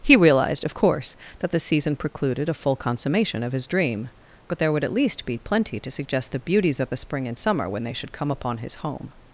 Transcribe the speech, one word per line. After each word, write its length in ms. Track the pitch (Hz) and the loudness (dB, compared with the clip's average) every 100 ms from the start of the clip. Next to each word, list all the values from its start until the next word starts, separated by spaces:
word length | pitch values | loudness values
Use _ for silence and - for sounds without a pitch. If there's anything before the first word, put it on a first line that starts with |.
He 120 | - | 8
realized, 480 | 262 165 135 - 147 | 8 8 6 2 -2
of 100 | - | -4
course, 440 | - 190 131 - - - - | 2 2 2 -2 -8 -16 -8
that 120 | 180 | -2
the 80 | 165 | 0
season 360 | - 151 151 143 | 2 2 2 -2
precluded 520 | 147 - 139 123 151 | -4 -2 -2 0 -2
a 60 | |
full 220 | 156 139 135 | -2 -2 0
consummation 680 | 127 120 139 185 220 110 | -2 -2 0 0 0 -2
of 80 | 120 | -2
his 160 | 131 - | -2 0
dream, 420 | 185 151 107 117 - - - - | 0 0 -2 -8 -14 -20 -20 -8
but 120 | 175 | 0
there 120 | 160 | 2
would 120 | 151 | 2
at 100 | 95 | 0
least 320 | 208 277 - - | 0 0 -2 -6
be 120 | 117 | -6
plenty 420 | - 208 214 101 | 0 0 0 -6
to 120 | 131 | -8
suggest 400 | - 139 131 - | -8 -2 -2 -2
the 80 | 139 | -6
beauties 400 | - 202 180 135 | 0 2 2 0
of 120 | 127 | -2
the 80 | 131 | -4
Spring 300 | - 139 127 | -6 -6 -4
and 100 | 117 | -2
Summer 320 | 220 185 92 | 0 0 -2
when 140 | 104 | -4
they 100 | 117 | -4
should 180 | 131 - | -8 -10
come 180 | - 143 | -6 -4
upon 300 | 139 123 117 | -2 -4 -4
his 160 | 123 | -6
home. 360 | - 151 - - - - | -6 -6 -8 -12 -16 -20